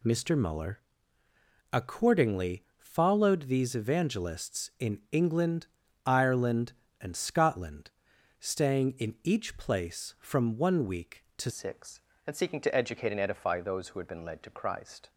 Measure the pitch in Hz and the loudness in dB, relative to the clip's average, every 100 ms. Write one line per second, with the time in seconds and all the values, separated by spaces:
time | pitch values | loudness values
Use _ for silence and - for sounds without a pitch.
0 | 113 113 - 156 92 78 80 107 _ _ | 2 0 2 2 2 -2 -6 -8 _ _
1 | _ _ _ _ _ _ _ 127 - - | _ _ _ _ _ _ _ -4 -4 2
2 | 233 208 117 95 92 90 _ _ - - | 4 6 4 4 -2 -4 _ _ -6 2
3 | 175 208 208 185 135 131 123 127 107 165 | 4 6 4 4 2 0 0 -2 0 0
4 | 160 104 87 80 - - - _ 120 101 | 0 -2 -4 -6 -8 -10 -10 _ -4 -4
5 | _ 156 175 165 170 165 - _ _ _ | _ 0 2 2 0 -2 -8 _ _ _
6 | - 131 131 127 120 117 120 - _ _ | 2 4 4 4 2 0 -2 -8 _ _
7 | 95 87 - - 160 - 82 73 - _ | -10 -8 -4 2 2 2 -10 -12 -20 _
8 | _ _ _ _ - - 143 135 131 127 | _ _ _ _ -8 0 2 4 2 0
9 | 110 - 160 214 - - - 101 85 - | -6 -2 0 0 -2 -10 -2 -2 -2 -8
10 | - - - 139 117 113 175 180 104 90 | -14 -16 -2 0 0 2 2 2 0 -4
11 | 87 - _ - 123 - - - - - | -8 -20 _ -8 -8 -6 -10 -10 -20 -20
12 | _ _ - 143 180 143 - 131 117 113 | _ _ -10 -2 -2 0 2 2 0 -4
13 | 113 104 98 98 - 90 92 95 90 98 | -4 0 -2 -2 -2 -2 -2 -6 -6 -10
14 | 87 82 82 78 - - 104 - - - | -10 -10 -10 -12 -14 -8 -6 -6 -12 -20
15 | - | -20